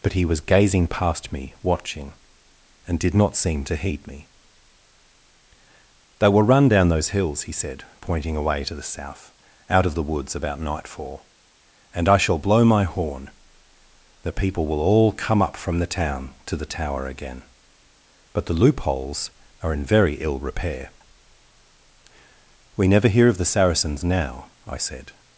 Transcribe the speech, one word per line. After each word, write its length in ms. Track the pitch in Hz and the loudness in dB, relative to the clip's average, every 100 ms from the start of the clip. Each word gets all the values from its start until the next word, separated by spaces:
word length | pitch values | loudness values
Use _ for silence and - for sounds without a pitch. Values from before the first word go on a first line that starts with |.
But 120 | 104 | 0
he 120 | 90 | 0
was 160 | 85 80 | 0 0
gazing 460 | - 92 101 95 85 | 4 4 6 2 0
past 440 | - 87 82 - | 0 -2 -4 -8
me 240 | 71 67 - | -12 -12 -6
watching, 520 | 90 87 - 76 69 - _ _ _ _ _ _ - | -2 -2 -4 -12 -14 -18 _ _ _ _ _ _ -6
and 120 | 85 | -2
did 140 | 90 | 2
not 220 | 101 104 | 2 2
seem 280 | - 90 76 | 0 -4 -4
to 100 | 71 | -4
heed 320 | 78 78 73 - | -4 -4 -6 -12
me. 220 | 69 - _ _ _ _ _ _ _ _ _ _ _ _ _ _ _ _ _ _ _ | -20 -20 _ _ _ _ _ _ _ _ _ _ _ _ _ _ _ _ _ _ _
"They 80 | 104 | 4
will 160 | 101 | 4
run 260 | 107 135 139 | 6 6 6
down 200 | 104 90 | 6 4
those 200 | 80 76 | 2 0
hills," 340 | 101 87 73 | -2 -2 -4
he 80 | - | -10
said, 320 | - 73 67 - _ | -8 -8 -10 -16 _
pointing 340 | - 82 80 | -6 -4 -2
away 280 | 76 76 73 | -2 -2 -2
to 120 | 69 | -6
the 140 | 73 - | -10 -12
South, 420 | - 71 - - _ _ _ - | -12 -14 -16 -20 _ _ _ 0
"out 160 | 92 | 2
of 100 | 87 | 2
the 80 | 76 | -2
woods 320 | 76 76 67 | -2 -4 -4
about 240 | 76 73 71 | -6 -6 -6
nightfall, 680 | 78 76 - - 69 67 _ _ _ _ _ _ _ | -6 -6 -10 -14 -12 -14 _ _ _ _ _ _ _
and 160 | 87 87 | -2 4
I 80 | 98 | 4
shall 220 | - 82 | 4 0
blow 260 | 87 110 | 2 4
my 220 | 117 107 | 6 4
horn. 460 | 92 - 80 69 67 - _ _ _ _ _ _ _ _ | 0 -4 -6 -8 -14 -20 _ _ _ _ _ _ _ _
The 100 | 87 | -8
people 340 | - 98 87 78 | -2 -2 -2 -2
will 140 | 76 | 0
all 300 | 82 110 110 | 4 4 4
come 300 | 104 - 110 | 0 0 2
up 160 | 92 - | 0 -2
from 220 | - 87 | -4 -2
the 80 | 85 | -2
town 480 | - 78 69 67 - | -2 -4 -4 -10 -14
to 100 | - | -8
the 100 | 76 | -8
tower 420 | 76 - 78 69 67 | -6 -6 -6 -6 -8
again; 360 | 64 67 65 - _ _ _ _ _ _ _ _ | -10 -12 -12 -18 _ _ _ _ _ _ _ _
but 120 | - | -8
the 80 | - | -2
loopholes 800 | 82 127 - 76 67 67 71 - _ _ _ | 2 2 2 -4 -4 -6 -10 -12 _ _ _
are 100 | 82 | -6
in 120 | 76 | -4
very 300 | 71 107 87 | 2 4 4
ill 240 | 73 76 67 | 0 -4 -4
repair." 540 | 67 - 87 65 - _ _ _ _ _ _ _ _ _ _ _ _ _ _ _ _ _ _ - | -6 -6 -6 -8 -12 _ _ _ _ _ _ _ _ _ _ _ _ _ _ _ _ _ _ 0
"We 100 | 95 | 4
never 220 | 101 110 | 4 4
hear 180 | 110 120 | 6 4
of 100 | 92 | 4
the 120 | 87 | -2
Saracens 560 | 107 92 82 80 73 | 2 2 2 -4 -4
now," 440 | 87 90 69 62 - _ | 0 0 -2 -8 -18 _
I 120 | - 67 | -14 -10
said. 340 | - 65 69 _ _ | -10 -10 -16 _ _